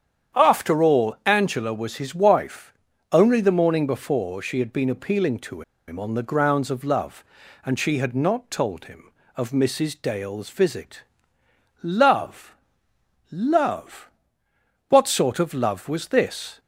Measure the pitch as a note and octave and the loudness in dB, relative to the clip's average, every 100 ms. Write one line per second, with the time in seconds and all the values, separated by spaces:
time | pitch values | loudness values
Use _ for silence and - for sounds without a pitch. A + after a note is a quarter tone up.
0 | _ _ _ B3 D#4 A3+ - D#3 D#3+ C#3 | _ _ _ 4 4 4 0 4 6 4
1 | A2 - G3+ G#3 G3 C3 A2+ A2 A2+ - | 2 -2 2 2 2 -2 -4 -6 -8 -8
2 | C3+ E3+ G3+ E3 D#2 - - _ _ _ | -10 2 4 4 0 -16 -20 _ _ _
3 | _ D#3 A3 A#3+ G3 F3+ E3+ D#3+ C#3+ C3 | _ 4 6 4 2 2 2 2 -2 -4
4 | - C#3 F2+ F#2+ - C3 A#2 C#3+ C3 B2 | -2 -2 -2 -8 -8 -6 -4 -2 -4 -4
5 | - G3+ F3 A2+ - E2+ D#2+ _ - E2+ | -4 -2 0 -4 -8 -16 -16 _ -16 -10
6 | G#2 A2+ A#2+ D3+ D3 C#3+ C3 C3 C#3 C3 | -6 -6 -2 0 2 0 -2 -6 -2 -2
7 | D2 - _ _ - - - B2+ - C#3+ | -4 -14 _ _ -20 -12 -6 -4 -2 -2
8 | C3 B2 D#3+ A#3+ _ - A#2+ E2 - - | -2 -2 -2 -2 _ -4 -4 -4 -16 -20
9 | - _ _ - A#2 C3+ C3 - D#3 - | -20 _ _ -8 -4 0 -2 -2 -6 -6
10 | C3+ G#2 G2 G#2 G2+ - F#3 A2+ - - | -6 -6 -8 -10 -12 -2 -2 -2 -16 -20
11 | _ _ _ _ _ _ _ _ E3+ G3 | _ _ _ _ _ _ _ _ -6 2
12 | C#4 D#3+ D2+ - - _ _ _ _ _ | 4 4 -4 -16 -20 _ _ _ _ _
13 | _ _ _ D#3+ B3 E4 C#4 F2 - - | _ _ _ -6 0 2 0 -4 -12 -20
14 | - _ _ _ _ _ _ _ _ C4+ | -20 _ _ _ _ _ _ _ _ 4
15 | C4+ - C#3 A#2 E3+ C#3 A2+ F#2+ - D#3+ | 4 0 0 0 -4 0 -2 -2 -6 -8
16 | - C4 - - - - | 0 0 0 -6 -14 -18